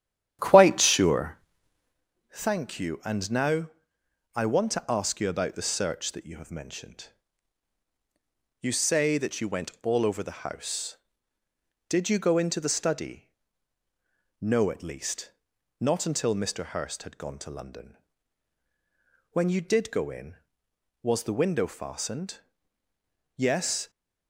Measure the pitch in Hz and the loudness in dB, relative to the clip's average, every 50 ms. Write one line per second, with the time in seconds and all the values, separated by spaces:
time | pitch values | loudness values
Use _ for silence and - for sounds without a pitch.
0 | _ _ _ _ _ _ _ _ - - - 196 196 170 - - - - - - | _ _ _ _ _ _ _ _ 4 10 12 12 12 12 8 4 4 4 6 6
1 | 98 85 71 62 71 78 - _ _ _ _ _ _ _ _ _ _ _ _ _ | 4 4 4 2 0 -4 -10 _ _ _ _ _ _ _ _ _ _ _ _ _
2 | _ _ _ _ _ _ - - - 220 208 185 131 - - - 95 82 78 - | _ _ _ _ _ _ -14 -6 -4 -2 -2 -2 -4 -8 -6 -6 -4 -4 -4 -6
3 | - 107 107 101 95 98 117 123 139 147 156 160 165 160 _ _ _ _ _ _ | -4 -4 -4 -4 -2 -2 0 0 2 2 0 0 -2 -8 _ _ _ _ _ _
4 | _ _ _ _ _ _ _ 117 113 110 123 175 220 220 - 170 - - 120 107 | _ _ _ _ _ _ _ -2 0 2 2 2 2 0 -4 -4 -2 0 -2 0
5 | 98 - - - 104 95 87 95 92 76 - - - - - - 101 85 - - | 0 -2 -4 -2 -2 -2 0 0 -2 -2 -4 -6 -6 -4 -2 -2 -2 -2 -2 -4
6 | - - - - - 78 82 80 82 - 85 78 67 65 - - - - - - | -8 -8 -8 -10 -14 -12 -14 -14 -12 -10 -10 -10 -10 -12 -14 -16 -16 -16 -18 -20
7 | - - _ _ _ _ _ _ _ _ _ _ _ _ _ _ _ _ _ _ | -20 -20 _ _ _ _ _ _ _ _ _ _ _ _ _ _ _ _ _ _
8 | _ _ _ _ _ _ _ _ _ _ _ _ - 127 120 - - - 170 151 | _ _ _ _ _ _ _ _ _ _ _ _ -4 -4 -2 0 0 2 2 2
9 | 147 151 151 143 131 - - - 113 101 98 90 90 - - _ - 113 117 120 | 4 2 2 2 0 -4 -4 -4 -4 -2 -2 -4 -4 -6 -12 _ -2 0 2 4
10 | 117 107 98 101 95 87 - - - - - - - - - - - - - _ | 2 2 0 -2 -6 -8 -10 -10 -10 -10 -10 -8 -8 -8 -8 -8 -8 -10 -12 _
11 | _ _ _ _ _ _ _ _ _ _ _ _ _ _ _ _ _ _ - 180 | _ _ _ _ _ _ _ _ _ _ _ _ _ _ _ _ _ _ 0 0
12 | 180 - 214 196 - 180 165 170 170 170 - 175 156 147 - - - 165 156 - | 2 0 -2 2 2 4 4 4 2 0 -2 -2 -2 -2 -4 0 0 -2 -2 -2
13 | 80 65 62 - _ _ _ _ _ _ _ _ _ _ _ _ _ _ _ _ | -6 -10 -10 -16 _ _ _ _ _ _ _ _ _ _ _ _ _ _ _ _
14 | _ _ _ _ _ _ _ _ 101 107 120 117 107 90 73 - 85 82 71 69 | _ _ _ _ _ _ _ _ -2 0 2 4 2 2 0 -4 -8 -10 -10 -8
15 | - - - - - - _ _ _ _ _ _ _ _ _ _ 120 135 170 175 | -8 -8 -8 -8 -12 -16 _ _ _ _ _ _ _ _ _ _ 0 0 0 0
16 | - 165 147 - - 120 107 98 101 - - - 87 - - 90 73 69 - - | -2 -4 -4 -2 0 0 0 0 -2 -4 -6 -8 -10 -6 -6 -6 -6 -6 -10 -12
17 | - - - _ - 71 69 69 - 80 71 69 65 65 62 69 60 67 - _ | -12 -16 -14 _ -10 -10 -10 -10 -12 -12 -12 -12 -12 -14 -14 -16 -18 -18 -20 _
18 | _ _ _ _ _ _ _ _ _ _ _ _ _ _ _ _ _ _ _ _ | _ _ _ _ _ _ _ _ _ _ _ _ _ _ _ _ _ _ _ _
19 | _ _ _ _ _ _ _ 170 175 180 180 190 170 - 220 226 220 - - - | _ _ _ _ _ _ _ 0 0 2 0 -2 0 2 0 0 0 0 -4 -4
20 | 78 71 65 62 67 78 95 _ _ _ _ _ _ _ _ _ _ _ _ _ | -2 -2 -8 -10 -12 -16 -18 _ _ _ _ _ _ _ _ _ _ _ _ _
21 | - 117 117 113 - - 104 113 165 190 175 123 95 82 - - - 67 67 - | -2 -2 -2 0 -2 -4 0 0 0 0 2 0 -2 -2 -4 -10 -12 -10 -8 -8
22 | - - 110 147 185 196 - - _ _ _ _ _ _ _ _ _ _ _ _ | -8 -8 -8 -8 -10 -10 -12 -18 _ _ _ _ _ _ _ _ _ _ _ _
23 | _ _ _ _ _ _ _ - 127 123 135 180 170 - - - - - _ _ | _ _ _ _ _ _ _ 0 0 2 2 0 -2 -4 -4 -6 -8 -12 _ _
24 | _ _ _ _ _ | _ _ _ _ _